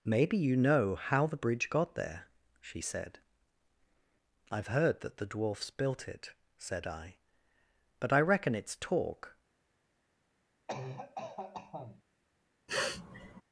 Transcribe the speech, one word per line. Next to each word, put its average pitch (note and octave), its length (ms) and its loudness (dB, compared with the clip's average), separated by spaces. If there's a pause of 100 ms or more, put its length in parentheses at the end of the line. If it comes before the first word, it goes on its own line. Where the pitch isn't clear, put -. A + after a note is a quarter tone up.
"Maybe C3 320 4
you C3 200 6
know B2+ 380 6
how C#3 320 2
the D#3 100 -2
bridge A#2+ 320 0
got E3 240 0
there," E2+ 340 -6 (320)
she - 220 -10
said. - 380 -6 (1300)
"I've G2+ 240 -4
heard C#3 280 2
that - 160 -10
the G#2+ 100 -4
Dwarfs G#2 420 -4
built - 380 -2
it," - 260 -14 (240)
said F2 300 -6
I, E2+ 320 -8 (800)
"but B2 120 0
I C#3 100 6
reckon D#3+ 340 4
it's - 220 -6
talk." - 600 -2 (4000)